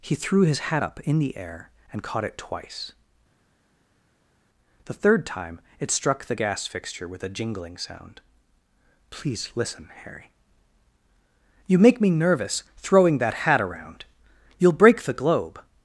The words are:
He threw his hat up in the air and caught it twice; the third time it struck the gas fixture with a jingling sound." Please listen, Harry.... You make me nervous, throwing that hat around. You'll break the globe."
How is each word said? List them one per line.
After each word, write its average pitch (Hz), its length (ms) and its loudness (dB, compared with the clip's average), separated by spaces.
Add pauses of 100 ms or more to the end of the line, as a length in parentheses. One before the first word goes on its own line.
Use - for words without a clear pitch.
He - 140 -4
threw 190 260 0
his 151 180 2
hat 147 240 -2
up - 200 -8
in 156 180 0
the - 180 -2
air 85 340 -14 (200)
and 107 120 -10
caught 107 220 -6
it - 120 -8
twice; - 560 -12 (1900)
the - 80 -12
third 208 320 2
time 85 360 -12 (180)
it 143 100 -8
struck - 360 -2
the 120 100 -4
gas 104 320 -4
fixture - 420 -12
with 90 160 -12
a 95 60 -8
jingling 95 480 -8
sound." 85 440 -16 (920)
Please - 420 -8
listen, - 380 -6 (120)
Harry.... - 280 -20 (1400)
You 185 100 4
make 240 240 8
me 202 80 4
nervous, 160 540 0 (120)
throwing 175 440 4
that 113 160 0
hat 143 260 2
around. 82 440 -10 (520)
You'll 175 160 6
break 208 300 8
the 131 100 -4
globe." 120 500 -2 (220)